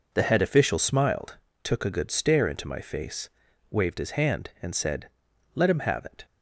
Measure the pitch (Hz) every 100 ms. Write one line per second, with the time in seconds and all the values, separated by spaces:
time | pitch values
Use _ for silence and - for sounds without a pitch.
0 | _ - - 113 90 135 139 82 - 135
1 | 139 - - - _ _ - 123 101 87
2 | 78 - - 156 95 71 69 67 - -
3 | 65 - - _ _ _ _ 104 90 -
4 | 73 - 151 80 - _ 90 - 76 71
5 | - _ _ _ _ - 180 165 113 60
6 | - - - _